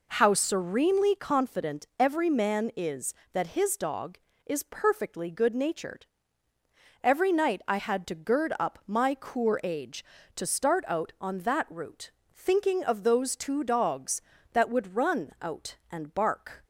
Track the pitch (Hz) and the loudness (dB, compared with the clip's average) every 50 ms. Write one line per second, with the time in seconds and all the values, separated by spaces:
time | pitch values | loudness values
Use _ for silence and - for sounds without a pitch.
0 | _ _ - - 233 208 202 - - - 208 190 180 175 185 240 294 359 392 392 | _ _ 2 4 6 6 6 4 2 0 0 -2 -2 0 0 2 2 4 4 4
1 | 403 403 392 _ - - 294 269 262 - - 220 196 156 147 151 - _ _ - | 4 2 2 _ 0 0 2 2 2 0 -4 -4 -4 -4 -6 -6 -10 _ _ 2
2 | 254 277 277 330 339 349 302 233 202 208 214 214 220 226 - - 175 160 143 131 | 2 2 2 0 0 2 2 2 2 2 0 0 -2 -2 -4 -4 -4 -4 -4 -4
3 | - - - _ _ _ _ 185 180 175 - 330 403 392 - - 180 156 135 98 | -8 -10 -10 _ _ _ _ -2 -2 0 0 0 0 0 0 -2 -4 -4 -4 -4
4 | 120 170 180 _ _ _ _ _ _ - 190 190 - _ - - - 427 403 - | -6 -8 -12 _ _ _ _ _ _ -4 -4 -4 -4 _ -8 2 2 2 2 2
5 | 214 - - 165 170 175 170 - 226 233 220 254 269 311 320 - - - - - | -4 -8 -6 -8 -8 -8 -2 0 0 0 2 0 -2 -2 -4 -6 -10 -12 -12 -14
6 | - _ _ _ _ _ _ _ _ _ _ _ _ _ _ _ _ - _ _ | -20 _ _ _ _ _ _ _ _ _ _ _ _ _ _ _ _ -20 _ _
7 | - 247 277 294 370 392 359 311 311 285 202 180 - - 196 202 - - 196 196 | 2 2 4 4 4 2 4 4 2 2 0 -2 -2 -2 -2 -2 0 -2 -4 -4
8 | 175 - 185 160 156 - 233 285 320 302 - - 170 160 _ - _ - 202 226 | -2 -8 -10 -8 0 0 2 2 2 -2 -2 -2 -4 -4 _ -10 _ -4 0 2
9 | 254 269 285 269 - - - 254 233 220 208 - - 185 165 151 131 117 - - | 2 2 0 -2 -8 -8 -4 0 0 0 0 0 -2 -4 -4 -4 -8 -10 -12 -16
10 | - - - - - _ _ - 185 175 - - - 277 330 370 - - 175 160 | -16 -16 -20 -20 -20 _ _ -6 -4 -4 -2 0 2 2 2 2 0 -2 -2 -2
11 | - - - _ 175 190 196 185 175 226 262 311 - - 165 170 151 - - _ | -2 -4 -8 _ -6 -6 -6 -4 -2 -2 0 0 -2 -4 -8 -10 -10 -10 -12 _
12 | - - _ _ _ _ _ - - - 381 403 403 392 370 370 302 - 233 208 | -20 -20 _ _ _ _ _ -4 0 2 2 4 2 2 0 0 0 0 -2 2
13 | 185 233 233 247 262 254 - _ - - 277 285 285 226 240 240 214 170 135 135 | 2 2 4 4 2 -2 -6 _ -4 -4 -2 -2 0 0 2 2 2 0 0 -4
14 | 131 - - - _ _ _ _ _ _ - 233 226 233 233 247 196 185 180 220 | -4 -6 -6 -6 _ _ _ _ _ _ 2 2 2 4 2 -2 -2 -2 -2 0
15 | 269 359 349 233 - - - _ - 170 156 - _ - - _ _ _ - 165 | 0 2 0 -2 -4 -6 -10 _ -8 -6 -6 -8 _ -16 -16 _ _ _ -10 -10
16 | 151 147 _ 190 214 202 - - _ - - - - | -10 -6 _ 0 0 0 0 -2 _ -20 -20 -20 -20